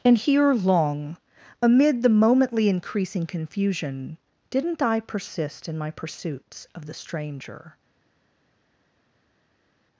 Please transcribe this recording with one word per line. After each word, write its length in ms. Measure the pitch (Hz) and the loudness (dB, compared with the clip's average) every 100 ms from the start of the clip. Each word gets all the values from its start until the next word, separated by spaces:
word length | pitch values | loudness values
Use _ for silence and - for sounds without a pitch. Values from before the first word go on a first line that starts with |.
And 140 | 247 233 | 6 4
here, 380 | - 277 285 | 4 4 4
long, 640 | 247 185 180 147 147 147 170 _ _ - _ | 4 2 2 0 -4 -8 -12 _ _ -20 _
amid 400 | 233 247 302 247 | 4 6 4 4
the 80 | 240 | 2
momently 600 | 214 220 262 254 226 214 | 4 6 4 2 2 2
increasing 560 | 180 - 208 185 170 165 | 0 -2 -4 -4 -4 -6
confusion, 920 | 175 160 - 196 185 147 135 131 156 _ _ _ | -6 -6 -2 -2 -2 -6 -8 -10 -12 _ _ _
didn't 320 | 262 320 330 | -4 -2 -2
I 180 | 240 226 | -2 -2
persist 680 | 220 202 - - 147 - - | -4 -10 -8 -6 -6 -8 -10
in 100 | 160 | -8
my 140 | 151 | -8
pursuits 760 | - 160 - 165 135 _ - - | -8 -14 -10 -8 -8 _ -20 -18
of 120 | - 151 | -16 -14
the 80 | |
stranger. 840 | 160 - 160 151 139 127 - 160 _ _ _ _ _ _ _ _ _ _ _ _ _ _ _ _ _ _ _ _ _ _ | -14 -10 -8 -8 -10 -14 -16 -20 _ _ _ _ _ _ _ _ _ _ _ _ _ _ _ _ _ _ _ _ _ _